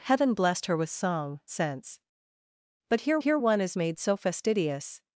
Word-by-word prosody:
Heaven 265 -1 +3
blessed 180 -4 +1
her 175 - +1
with 160 0 -2
song, 155 -6 -3
sense 145 -6 -5 0.9
but 230 - +2
here 310 +4 +2
here 300 +1 +3
one 225 -6 +3
is 185 -1 -2
made 165 -2 -2
so 200 - +1
fastidious!" 185 -6 -2
185 Hz, 160 wpm, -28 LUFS, 165-225 Hz, 0.9 s, Heaven